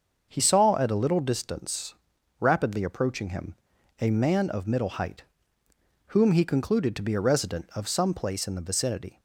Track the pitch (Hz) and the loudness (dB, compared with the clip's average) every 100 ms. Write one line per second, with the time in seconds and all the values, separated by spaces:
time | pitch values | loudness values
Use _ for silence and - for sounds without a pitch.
0 | _ _ _ - - 190 214 190 127 104 | _ _ _ -2 4 6 6 4 0 2
1 | 131 175 127 117 - 85 - - - - | 2 0 0 -2 -4 -10 -8 -10 -10 -16
2 | _ _ _ _ 123 156 123 104 90 - | _ _ _ _ 2 2 0 -2 -4 -2
3 | 131 127 98 95 - - _ _ _ _ | -2 -2 -6 -6 -8 -16 _ _ _ _
4 | 113 110 135 190 196 101 95 123 101 - | 0 2 2 0 0 -4 -2 -2 -2 -4
5 | 90 - _ _ _ _ _ _ _ _ | -6 -8 _ _ _ _ _ _ _ _
6 | _ 196 220 170 170 139 - 220 139 - | _ 2 4 4 4 0 2 0 0 -2
7 | 104 104 110 143 90 85 - 107 104 - | -2 0 2 2 0 -8 -6 -8 -4 0
8 | 185 180 101 95 - 92 82 95 127 101 | 0 0 -4 -4 -6 -6 -4 -2 -2 -4
9 | 92 _ | -8 _